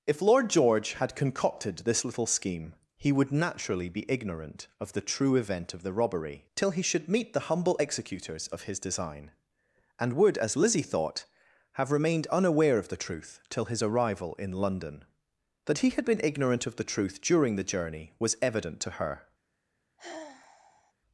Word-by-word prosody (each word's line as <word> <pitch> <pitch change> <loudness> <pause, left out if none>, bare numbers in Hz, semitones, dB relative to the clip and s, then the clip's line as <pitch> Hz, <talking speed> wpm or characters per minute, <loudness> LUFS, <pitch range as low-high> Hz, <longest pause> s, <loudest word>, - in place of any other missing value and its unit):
If 150 0 +2
Lord 225 +4 +6
George 110 - +5
had 130 - -3
concocted 125 - -1
this 115 +6 +2
little 120 -2 -3
scheme, 85 -7 -1 0.2
he 145 - +2
would 140 0 +3
naturally 145 - -1
be 105 +5 -8
ignorant 90 - -5
of - - -9
the - - -5
true 135 -1 +2
event 95 -8 -2
of 90 - -16
the 95 -1 -5
robbery 80 -11 -2
till 195 0 +2
he 185 0 -2
should 175 -3 +1
meet 225 +4 0
the - - -2
humble 175 +2 +2
executors 95 - -4
of - - -10
his 95 - -6
design, 80 -6 -6 0.7
and 120 +1 0
would, 195 +6 +6
as 110 -1 0
Lizzie 185 -10 +4
thought, 80 -1 -2 0.5
have 135 +1 -2
remained 155 +1 +2
unaware 160 -3 +4
of - - -5
the - - -7
truth - - -9
till - - -2
his 115 -1 -3
arrival 105 -5 0
in 95 -2 -7
London. 95 -7 -4 0.6
That 150 - +1
he 260 - +5
had 295 +4 -2
been 230 -2 +2
ignorant 135 -5 +1
of 120 -3 -7
the 110 - -4
truth 100 -2 -3
during 145 -11 +4
the 95 - -4
journey 80 -1 -4
was 115 0 +2
evident 120 -5 -1
to - - -3
her. - - -6
115 Hz, 175 wpm, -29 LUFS, 95-150 Hz, 0.7 s, Lord